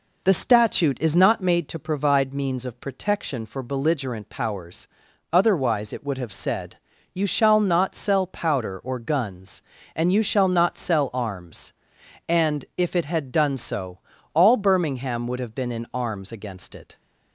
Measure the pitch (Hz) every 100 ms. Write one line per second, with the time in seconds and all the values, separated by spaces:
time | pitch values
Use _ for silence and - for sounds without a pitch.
0 | _ _ 185 190 - 240 233 - 151 131
1 | 160 165 190 226 185 175 160 160 - 147
2 | 143 139 135 139 139 127 123 - 139 -
3 | - 208 - 120 110 135 123 135 147 151
4 | 131 113 104 - 117 101 85 - - _
5 | _ _ _ 175 214 170 127 107 107 120
6 | 139 131 117 - 143 107 90 - _ _
7 | _ 180 196 - 220 214 202 170 190 -
8 | - 196 185 - 165 139 107 95 127 127
9 | 117 147 107 90 95 - _ - - -
10 | 170 196 208 214 190 180 170 - - 160
11 | 139 127 117 92 87 - - _ _ _
12 | - - - 170 160 147 - - 180 175
13 | 147 165 135 156 147 135 - 110 92 90
14 | _ _ _ 156 190 240 196 185 160 127
15 | 131 120 120 123 120 113 123 117 117 127
16 | 123 101 98 107 104 92 - 85 - -
17 | _ _ _